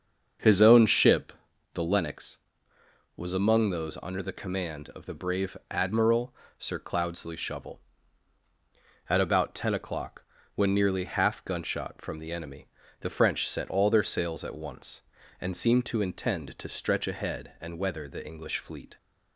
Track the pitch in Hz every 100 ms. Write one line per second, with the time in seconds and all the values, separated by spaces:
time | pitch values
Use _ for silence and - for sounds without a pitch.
0 | _ _ _ _ 113 95 107 120 110 -
1 | 123 82 - - _ _ _ - 82 98
2 | 78 - - - _ _ _ _ _ _
3 | _ - 90 92 101 113 110 87 80 -
4 | - 95 92 - 92 95 85 76 71 -
5 | 76 78 90 90 95 - _ 87 92 110
6 | 113 117 123 _ - _ - 85 - 87
7 | 87 82 82 82 - 76 69 - _ _
8 | _ _ _ _ _ _ _ _ _ _
9 | - 92 92 95 - - 117 101 - 80
10 | 65 - _ _ _ - 98 101 101 95
11 | 87 - 98 - - 87 85 - 71 -
12 | - 80 80 85 76 69 - _ - _
13 | 92 - 110 98 - - 76 98 104 110
14 | - - 85 80 69 76 78 65 - -
15 | _ _ - _ 92 90 117 123 120 110
16 | 98 - 123 90 69 - 98 - - 101
17 | - 90 95 69 - - 85 85 95 80
18 | 73 80 73 80 78 - - 78 64 -
19 | _ _ _